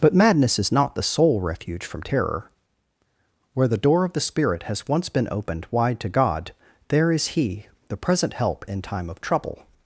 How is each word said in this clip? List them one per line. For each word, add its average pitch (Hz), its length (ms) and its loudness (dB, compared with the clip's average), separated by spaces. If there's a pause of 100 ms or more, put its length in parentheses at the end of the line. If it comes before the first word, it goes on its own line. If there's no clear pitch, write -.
But 165 140 4
madness 180 440 4
is 101 120 -2
not 135 240 0
the - 80 -2
sole 147 360 2
refuge 85 460 -6
from - 160 -10
terror! 82 480 -4 (1040)
Where 131 140 2
the 113 100 0
door 151 260 4
of 180 100 -2
the 156 60 -2
spirit 117 440 -2
has - 240 -6
once 156 220 0
been 123 220 0
opened 85 380 -6
wide 117 320 0
to 101 80 -6
God, 90 420 0 (360)
there 160 240 2
is 156 160 0
he, 104 400 -4 (220)
the 101 80 -6
present - 360 -2
help 101 340 -2
in 98 140 -6
time 90 280 -6
of - 120 -12
trouble! - 460 -4 (180)